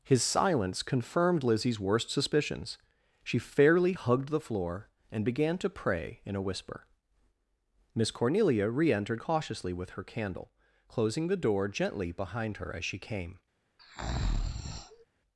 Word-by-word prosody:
His 130 -4 +5
silence 115 - +3
confirmed 170 +5 +2
Lizzie's 115 0 +2
worst 100 +4 +1
suspicions. 145 +1 0 0.5
She 125 - 0
fairly 165 +9 +6
hugged 135 -5 +1
the 155 0 0
floor 95 - -5 0.2
and 105 -1 -2
began 150 +7 +1
to 200 - 0
pray 120 - -3
in 100 - -6
a 100 - -2
whisper. 95 -1 -7 1.1
Miss 110 -1 +2
Cornelia 120 - +3
re 155 +8 +4
entered 110 +3 -2
cautiously 135 - -2
with 90 +1 -7
her 95 - -10
candle, 100 -3 -7 0.4
closing 110 +10 0
the 200 - +2
door 100 - +1
gently 100 -3 -2
behind 105 +3 -5
her - - -8
as - - -7
she - - -3
came. 95 -2 -8
115 Hz, 135 wpm, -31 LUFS, 100-150 Hz, 1.1 s, fairly